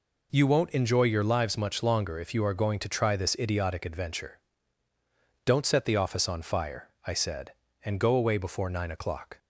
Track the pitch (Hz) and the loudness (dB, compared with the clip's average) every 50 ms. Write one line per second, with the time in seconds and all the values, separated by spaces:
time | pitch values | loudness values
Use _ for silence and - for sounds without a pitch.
0 | _ _ _ _ _ _ - 139 143 135 143 156 175 - - 135 127 110 123 123 | _ _ _ _ _ _ 4 4 6 6 4 4 2 0 0 -2 2 4 4 4
1 | 123 120 107 107 104 107 117 120 117 104 - 113 104 101 - - - 117 117 110 | 4 4 2 2 2 2 2 2 2 0 -2 -2 -2 -2 -2 0 0 2 2 2
2 | 101 87 80 82 82 - - 113 104 104 98 92 110 107 104 98 - 101 - - | 0 -2 -6 -8 -8 -4 -2 0 0 0 0 0 0 0 0 -2 -4 -6 -2 0
3 | 117 107 104 95 95 87 - - 120 104 107 101 98 92 90 - - 87 80 85 | 2 2 2 0 0 -2 -2 -2 -2 -2 0 0 0 0 -2 -4 -8 -8 -6 -6
4 | 90 82 82 - - - - _ _ _ _ _ _ _ _ _ _ _ _ _ | -6 -6 -6 -8 -10 -12 -18 _ _ _ _ _ _ _ _ _ _ _ _ _
5 | _ _ _ _ _ _ _ _ _ - 123 143 143 - - 135 - - 110 101 | _ _ _ _ _ _ _ _ _ 4 4 4 4 2 2 2 2 2 2 2
6 | 95 - - 92 - - 90 82 78 - - 90 80 76 65 - - _ _ _ | 2 0 0 -2 -2 -2 -2 -6 -4 -2 -2 -2 -2 -4 -8 -12 -14 _ _ _
7 | _ - 85 - - 90 76 67 - - - _ _ _ _ _ - 110 101 95 | _ -6 -2 -2 -2 -2 -4 -8 -10 -14 -18 _ _ _ _ _ -6 -6 -2 0
8 | 110 113 127 127 117 113 107 104 95 90 - - 95 92 90 87 87 85 80 - | 2 2 2 2 2 2 0 0 -2 -6 -4 -4 -4 -4 -2 -4 -4 -6 -8 -6
9 | - - 76 69 - _ - _ _ | -6 -6 -6 -6 -10 _ -20 _ _